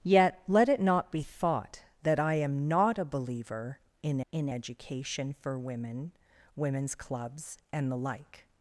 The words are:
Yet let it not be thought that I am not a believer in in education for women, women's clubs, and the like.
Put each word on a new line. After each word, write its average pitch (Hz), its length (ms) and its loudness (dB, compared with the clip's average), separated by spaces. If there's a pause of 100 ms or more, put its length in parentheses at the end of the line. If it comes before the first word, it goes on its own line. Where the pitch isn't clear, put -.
Yet 185 440 6
let 214 220 6
it 285 100 4
not 185 320 2
be 156 120 -4
thought - 580 -4 (220)
that 151 160 2
I 156 160 2
am 143 320 0
not 196 300 2
a 185 80 -2
believer 123 760 -6 (220)
in 143 300 0
in 151 180 -2
education 131 920 -8
for 135 180 -6
women, 123 540 -8 (460)
women's 139 380 -2
clubs, 127 640 -10 (120)
and 143 180 -2
the 127 80 -2
like. 135 500 -8 (140)